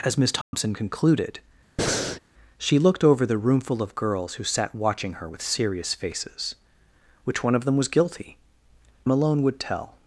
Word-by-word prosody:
As 130 - 0
Miss 130 -2 +4
Thompson 105 -1 -2
concluded, 125 +10 0 1.2
she 145 - +3
looked 185 +2 +4
over 145 -4 +7
the 115 -2 0
roomful 125 +1 +1
of 100 -2 -5
girls 95 -5 -3
who - - -9
sat - - 0
watching 105 -3 -2
her 85 0 -11
with 80 - -14
serious 95 -7 -1
faces. - - -6 0.7
Which - - -2
one 120 0 +3
of 125 0 -1
them 135 -1 +3
was 135 -1 +2
guilty? 170 +4 0 0.7
Alone 145 +2 +3
would 135 -1 0
tell. - - -6
125 Hz, 160 wpm, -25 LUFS, 105-140 Hz, 1.2 s, over